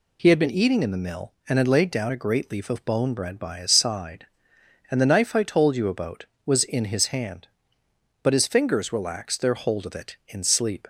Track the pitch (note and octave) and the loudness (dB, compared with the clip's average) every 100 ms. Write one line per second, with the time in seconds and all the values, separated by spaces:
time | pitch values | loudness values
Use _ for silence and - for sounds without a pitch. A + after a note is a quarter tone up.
0 | _ _ E3+ D#3+ D3+ F3+ B3 B3+ A#2+ F#2+ | _ _ 6 6 2 2 2 2 0 -2
1 | F2+ E2+ G2 _ - C3 B2+ C3+ F3+ A2+ | -4 -8 -12 _ 0 2 4 4 4 -2
2 | A2 C3 G#2 A#2+ - G#2 - A#2+ - A2+ | -4 -4 -2 -2 -2 -8 -6 -6 -2 0
3 | C3 A2 F2+ G2 F2 F2 F2+ - B2 G#2 | -2 -4 -8 -8 -10 -8 2 2 2 -6
4 | E2+ E2 - _ _ _ _ _ _ B2+ | -10 -16 -20 _ _ _ _ _ _ 2
5 | C3 F3 A#3 A#3 G#3 E3 D3+ B2+ G#2 F#2 | 4 4 2 -2 0 2 2 2 -2 -2
6 | E2+ - - _ - C3+ - C3 G#2 G2+ | -8 -10 -20 _ 0 0 0 -2 -2 -2
7 | - C3+ A2 F#2 _ _ _ _ _ _ | -2 -2 -8 -12 _ _ _ _ _ _
8 | _ _ C3+ C3 - - C#4+ B2 - A2+ | _ _ 0 2 2 2 2 -2 -2 -4
9 | F2+ E2+ - - B2+ A#2+ - G#2+ F#2 - | -6 -10 -8 -2 -2 0 -2 -4 -6 -10
10 | - - _ G2+ F2+ - A#2 G2 | -12 -20 _ -6 -2 0 0 -4